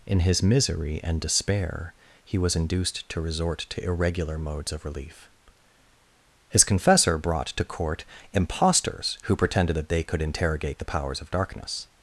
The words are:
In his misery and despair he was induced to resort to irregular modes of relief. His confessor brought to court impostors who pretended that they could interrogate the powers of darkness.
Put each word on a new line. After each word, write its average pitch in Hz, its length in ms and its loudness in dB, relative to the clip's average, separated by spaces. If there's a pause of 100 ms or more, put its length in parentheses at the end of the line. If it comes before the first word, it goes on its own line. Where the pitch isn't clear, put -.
In 98 160 4
his 90 220 4
misery 82 600 2
and 82 180 0
despair 87 720 -2 (300)
he - 140 -4
was 90 180 2
induced 90 540 -2
to 85 120 -6
resort 82 480 -4
to - 140 -8
irregular 85 540 0
modes 76 340 -6
of 78 140 -8
relief. 71 440 -10 (1200)
His - 140 6
confessor 98 540 4
brought 80 300 -2
to - 160 -6
court 80 400 -4 (300)
impostors - 880 0
who 98 140 2
pretended 87 400 2
that 78 120 -4
they 82 140 2
could 78 200 -2
interrogate 78 560 -2
the - 60 -8
powers 69 360 -4
of 80 100 -14
darkness. - 580 -4 (140)